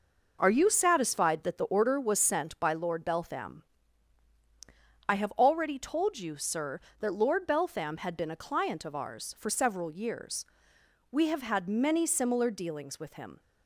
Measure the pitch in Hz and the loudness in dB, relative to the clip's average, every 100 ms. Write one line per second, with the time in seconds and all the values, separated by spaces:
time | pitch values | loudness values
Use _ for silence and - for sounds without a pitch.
0 | _ _ _ - 190 233 392 - 349 339 | _ _ _ 2 4 6 4 6 4 4
1 | 240 - 170 160 180 - 175 190 226 277 | 2 2 2 2 -4 -2 0 4 4 2
2 | 233 202 - 180 156 - 165 160 170 165 | 0 2 2 2 -4 -2 0 0 -2 -2
3 | 165 170 170 135 95 73 _ _ _ _ | -2 -2 -2 -10 -10 -14 _ _ _ _
4 | _ _ _ _ _ _ - - _ _ | _ _ _ _ _ _ -20 -20 _ _
5 | - 202 208 - 254 330 311 269 - 311 | -2 -2 -2 4 4 6 -4 -6 -6 -2
6 | 415 285 170 147 - 165 143 135 - _ | -2 -2 -10 -6 -6 -4 -6 -8 -14 _
7 | 214 190 233 370 349 302 349 208 151 160 | -4 2 2 2 2 0 0 -4 -6 -6
8 | 185 175 160 160 - 302 381 165 160 143 | -6 -4 -6 -6 -4 -2 -2 -4 -6 -6
9 | 120 113 - - 220 - 254 185 170 160 | -6 -8 -12 -8 -4 0 0 -2 -6 -6
10 | 226 165 - - - _ _ _ _ _ | -6 -6 -8 -10 -10 _ _ _ _ _
11 | _ 269 320 311 233 202 180 214 285 330 | _ 0 2 0 0 -2 0 0 2 2
12 | 330 - 247 240 240 196 170 151 139 - | 2 2 2 2 0 -2 -6 -6 -10 -10
13 | 156 - 107 67 _ _ | -12 -10 -14 -14 _ _